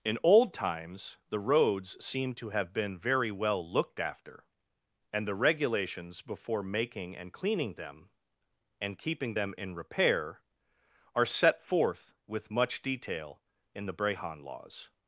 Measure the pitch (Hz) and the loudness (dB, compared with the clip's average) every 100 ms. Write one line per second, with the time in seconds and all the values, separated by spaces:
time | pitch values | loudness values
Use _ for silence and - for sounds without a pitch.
0 | 110 113 165 214 233 - 92 82 82 95 | 0 2 8 8 8 0 -2 -2 -6 -12
1 | - - _ 107 101 151 131 98 92 - | -14 -18 _ -4 4 6 6 2 -4 -10
2 | - 135 131 120 110 104 90 107 104 90 | -6 -4 -4 -6 -2 -2 0 -2 -2 -2
3 | 117 131 113 98 107 98 85 107 160 - | 0 2 0 0 0 0 2 0 0 -4
4 | 80 - - - _ _ _ _ _ _ | -6 -6 -18 -20 _ _ _ _ _ _
5 | _ 107 104 98 135 156 135 110 92 - | _ -4 -2 2 2 2 0 0 -2 -6
6 | 87 87 - 101 - 110 95 107 120 104 | -10 -12 -10 -10 -2 -2 -2 -2 -4 -6
7 | 90 95 90 - 196 208 117 87 78 73 | -10 -10 -14 -6 -2 0 -2 -6 -12 -12
8 | 80 _ _ _ _ _ _ _ 101 95 | -20 _ _ _ _ _ _ _ -8 -4
9 | 156 160 123 107 101 - 98 85 - - | -6 -4 -2 -2 -2 -4 -8 -8 -6 2
10 | 175 92 78 - _ _ _ _ _ _ | 4 4 -2 -10 _ _ _ _ _ _
11 | _ 120 120 - 170 - - 180 117 85 | _ 0 2 6 4 4 0 2 2 0
12 | - _ - 107 - 110 123 - 135 127 | -14 _ -6 -6 -2 0 2 0 -4 -6
13 | - 85 76 67 _ _ _ 101 101 87 | -4 -6 -6 -14 _ _ _ -6 -6 0
14 | 104 95 87 78 69 64 - - - _ | 0 0 -6 -8 -10 -12 -12 -16 -18 _